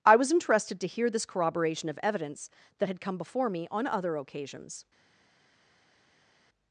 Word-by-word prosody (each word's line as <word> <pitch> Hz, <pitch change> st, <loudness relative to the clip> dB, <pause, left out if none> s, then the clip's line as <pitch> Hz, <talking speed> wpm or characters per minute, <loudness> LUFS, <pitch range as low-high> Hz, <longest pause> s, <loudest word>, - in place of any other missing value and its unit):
I 215 Hz, -, +12 dB
was 270 Hz, +6 st, +4 dB
interested 215 Hz, -, +3 dB
to 185 Hz, -, -2 dB
hear 235 Hz, +6 st, 0 dB
this 225 Hz, -1 st, -1 dB
corroboration 165 Hz, -2 st, 0 dB
of 150 Hz, -2 st, -6 dB
evidence 170 Hz, -9 st, -3 dB, 0.3 s
that 205 Hz, -1 st, +1 dB
had 190 Hz, -2 st, -6 dB
come 195 Hz, -2 st, -4 dB
before 250 Hz, +9 st, -2 dB
me 170 Hz, -4 st, -5 dB
on 210 Hz, +3 st, -2 dB
other 185 Hz, -7 st, -1 dB
occasions. 145 Hz, -1 st, -9 dB
190 Hz, 150 wpm, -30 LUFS, 165-220 Hz, 0.3 s, I